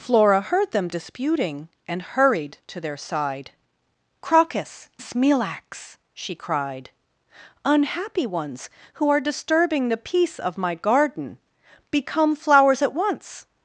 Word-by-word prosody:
Flora 215 -5 +5
heard 370 - 0
them 200 -5 -1
disputing 170 - -4 0.2
and 175 +1 -5
hurried 185 - +1
to 175 - -12
their 150 -3 -6
side. 140 -3 -5 0.7
'Crocus 325 +1 +1
Smilax!' 260 0 -2 0.2
she 185 - -8
cried. 135 -5 -5 0.7
'Unhappy 300 - +1
ones, 155 - -7 0.3
who 300 -2 -1
are 290 0 +4
disturbing 300 -1 +1
the 225 - 0
peace 345 +8 -1
of 180 +1 -5
my 180 -2 -2
garden! 255 - 0 0.5
Become 305 +2 +1
flowers 280 -3 +5
at 275 - +1
once!' 390 +6 -4
255 Hz, 120 wpm, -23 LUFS, -, 0.7 s, Flora